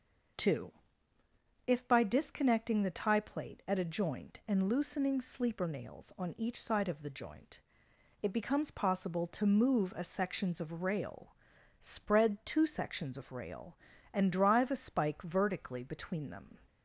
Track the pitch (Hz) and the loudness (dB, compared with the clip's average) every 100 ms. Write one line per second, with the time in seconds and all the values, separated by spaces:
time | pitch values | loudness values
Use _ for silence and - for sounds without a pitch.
0 | _ _ _ - 202 135 90 _ _ _ | _ _ _ -2 2 0 -4 _ _ _
1 | _ _ _ _ _ _ - 247 _ 240 | _ _ _ _ _ _ 0 0 _ 4
2 | 214 247 - - 269 226 - 214 196 - | 6 2 0 0 2 2 2 0 0 -2
3 | 214 214 - - 117 - - 196 170 160 | 2 2 0 -8 -8 -12 -2 -2 0 -2
4 | 180 117 - - - 196 190 247 285 302 | -2 -2 -10 -14 -2 0 2 0 0 -2
5 | 277 269 - - 240 220 170 139 117 73 | 0 0 -4 -2 -2 -2 -4 -4 -10 -12
6 | - - 180 - 226 - - 214 196 147 | -14 -6 -8 -4 -4 -4 -2 0 0 -4
7 | 147 135 90 76 - - _ _ _ _ | -8 -8 -12 -14 -18 -20 _ _ _ _
8 | _ _ 208 214 - 277 302 - 190 185 | _ _ -2 -2 0 0 0 0 0 0
9 | 180 170 170 - 208 202 254 254 185 - | -2 -4 -4 0 4 6 6 4 0 -4
10 | 175 - 180 - 185 165 156 165 185 202 | -6 -2 -2 -2 -2 -2 -6 -4 -2 -2
11 | 113 - - _ _ _ _ _ - - | -4 -10 -18 _ _ _ _ _ -6 -6
12 | - 214 226 202 - 311 320 - - - | 4 6 6 2 -2 2 2 2 -4 -4
13 | 135 127 - 127 87 67 175 - - - | -6 -8 -10 -8 -8 -10 -12 -18 -20 -20
14 | - 202 196 185 196 226 262 269 - - | -6 0 2 6 6 6 4 -2 0 0
15 | 151 - 170 185 202 185 - 123 127 - | 0 -2 -2 2 2 -2 -6 -8 -8 -10
16 | - 165 135 92 - - _ _ | -6 -6 -6 -10 -14 -20 _ _